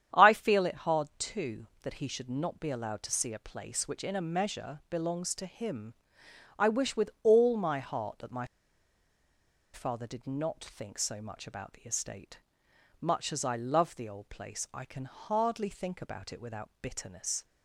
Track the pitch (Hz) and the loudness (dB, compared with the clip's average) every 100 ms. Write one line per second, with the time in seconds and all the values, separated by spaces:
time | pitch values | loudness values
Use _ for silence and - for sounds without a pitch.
0 | _ - 202 220 - 202 180 - - 160 | _ 10 10 10 4 4 4 0 0 2
1 | 151 _ - 220 139 110 113 _ 139 - | 0 _ -8 -4 -4 -6 -12 _ -10 -6
2 | 135 - 127 131 165 - 156 123 113 107 | -6 -6 -4 -2 -2 -4 -4 -2 -4 -4
3 | - - 123 107 - 113 107 117 - - | -2 -2 0 -4 -10 -12 -6 -4 -4 -4
4 | - 196 165 175 208 - - 147 _ 170 | -2 -2 0 0 0 -2 -8 -12 _ -2
5 | 165 175 175 - 185 - 226 131 - - | 0 -2 -4 -6 -8 -8 -6 -6 -10 -16
6 | _ _ - - - - 208 220 262 - | _ _ -20 -20 -20 2 4 4 0 0
7 | 208 _ 226 220 240 226 170 139 127 131 | -2 _ 8 10 8 4 0 0 -2 -4
8 | 104 - 117 123 123 _ _ _ _ _ | -4 -8 -8 -8 -8 _ _ _ _ _
9 | _ _ _ _ _ _ _ - 135 120 | _ _ _ _ _ _ _ -8 -4 -4
10 | 117 123 135 135 160 - - - 107 - | -6 -8 -6 -4 -4 -6 -16 -12 -12 -6
11 | - 104 107 87 - 104 98 - - - | -6 -6 -10 -12 -12 -10 -12 -14 -6 -6
12 | - 104 - - _ _ _ _ _ _ | -6 -10 -14 -20 _ _ _ _ _ _
13 | 160 170 - 147 135 120 123 151 170 - | 0 0 -2 -4 -2 -2 2 2 2 -2
14 | 110 101 104 - 104 104 - 127 131 135 | -10 -10 -14 -12 -10 -8 -8 -10 -10 -10
15 | 135 - - 214 226 226 202 - 180 180 | -10 -12 0 2 2 0 -6 -4 -6 -6
16 | - 101 98 - 117 110 - _ 131 - | -8 -10 -10 -10 -8 -10 -10 _ -8 -8
17 | - 90 - - - _ | -12 -8 -4 -4 -6 _